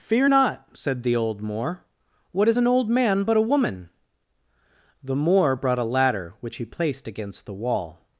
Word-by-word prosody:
"Fear 255 Hz, +5 st, +3 dB
not," 270 Hz, -1 st, +3 dB
said 130 Hz, -4 st, -4 dB
the 120 Hz, -1 st, +2 dB
old 110 Hz, -3 st, -2 dB
Moor; 110 Hz, +12 st, -5 dB, 0.5 s
"what 205 Hz, +4 st, +2 dB
is 230 Hz, +1 st, +4 dB
an 245 Hz, 0 st, +3 dB
old 250 Hz, -2 st, +2 dB
man 230 Hz, -5 st, +2 dB
but 225 Hz, +2 st, +1 dB
a 220 Hz, -, +5 dB
woman?" 220 Hz, -, 0 dB, 1.1 s
the 135 Hz, 0 st, -4 dB
Moor 155 Hz, -1 st, +3 dB
brought 125 Hz, -1 st, -1 dB
a 120 Hz, -, 0 dB
ladder, 115 Hz, -8 st, 0 dB
which 120 Hz, -, -8 dB
he 120 Hz, -, -6 dB
placed 145 Hz, -6 st, -4 dB
against 100 Hz, -2 st, -9 dB
the 100 Hz, -, -9 dB
wall. 95 Hz, -7 st, -4 dB
130 Hz, 185 wpm, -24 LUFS, -, 1.1 s, a